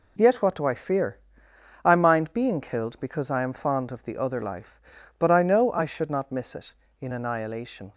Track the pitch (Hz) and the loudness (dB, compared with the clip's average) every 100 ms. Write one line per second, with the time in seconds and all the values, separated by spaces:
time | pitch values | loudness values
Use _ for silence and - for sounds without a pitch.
0 | _ - 226 254 190 - 143 120 - 190 | _ 4 4 6 0 0 -2 -2 -2 0
1 | 120 - _ _ _ _ - - 175 175 | 0 -6 _ _ _ _ -20 0 4 6
2 | 170 160 160 233 254 170 - 120 113 - | 6 4 2 -2 -2 -2 -4 -4 -4 -6
3 | 135 - 135 135 127 127 151 135 123 123 | -8 -6 -2 -2 -2 -2 -2 -2 -4 -8
4 | - - 131 123 104 92 - _ - - | -10 -4 -4 -2 -6 -8 -14 _ -20 -20
5 | - _ 165 175 180 208 247 - 160 - | -20 _ 4 4 4 4 2 0 -4 -4
6 | 151 143 135 131 - - - _ _ _ | -4 -4 -4 -6 -6 -10 -14 _ _ _
7 | 131 123 120 117 110 113 123 - 98 | -10 -6 -6 -6 -6 -8 -10 -14 -16